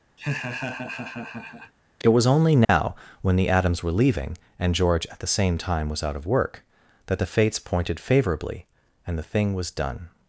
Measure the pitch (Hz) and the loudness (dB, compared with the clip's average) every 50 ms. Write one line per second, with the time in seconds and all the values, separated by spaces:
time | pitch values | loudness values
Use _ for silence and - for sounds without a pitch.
0 | _ _ _ _ - 151 135 - - 123 117 - 135 123 - - 123 - - - | _ _ _ _ -8 -6 -6 -6 -8 -10 -10 -8 -8 -10 -8 -10 -12 -12 -12 -12
1 | 120 - - 120 113 - - 117 104 - - 117 - - _ _ _ _ _ _ | -14 -12 -12 -12 -14 -12 -14 -16 -16 -16 -20 -20 -20 -20 _ _ _ _ _ _
2 | - 117 113 120 113 127 135 156 160 165 156 131 113 - 95 78 - - - - | 2 4 4 6 4 4 4 4 4 6 6 6 6 6 6 4 2 -2 -6 -10
3 | - - - _ - 95 92 92 95 - 92 92 90 90 87 - - 85 82 98 | -18 -20 -18 _ 0 2 2 2 2 4 2 2 2 2 0 0 -2 -2 2 2
4 | 127 139 104 73 69 - 80 - _ _ _ - 90 90 85 90 92 87 85 82 | 2 2 2 0 -6 -8 -10 -14 _ _ _ -4 -2 -2 2 2 2 2 2 0
5 | - - - _ - - - - 98 92 85 82 - - 87 80 78 76 76 - | -2 -6 -12 _ -6 -4 -2 0 0 0 0 -2 -2 -2 -2 -2 -2 -4 -4 -4
6 | 80 73 73 71 73 90 120 131 87 - - - _ _ _ _ _ _ _ _ | -6 -6 -6 -6 -4 -2 0 0 0 -2 -6 -16 _ _ _ _ _ _ _ _
7 | _ - 98 90 98 - - 117 110 110 - - - - - 87 85 - 82 - | _ -4 -2 -2 -2 0 2 2 2 2 0 -4 -6 -2 -2 -2 0 -2 -4 -6
8 | - - 123 135 120 92 80 76 - - - 87 - _ _ _ _ _ _ _ | -2 2 2 2 2 0 -2 -4 -4 -8 -10 -10 -16 _ _ _ _ _ _ _
9 | _ - 87 78 78 _ - 107 104 101 98 92 90 - _ - 73 67 62 110 | _ -6 -6 -6 -6 _ -2 0 0 0 -2 -4 -6 -6 _ -4 -4 -4 -6 -8
10 | 87 80 _ _ _ | -14 -18 _ _ _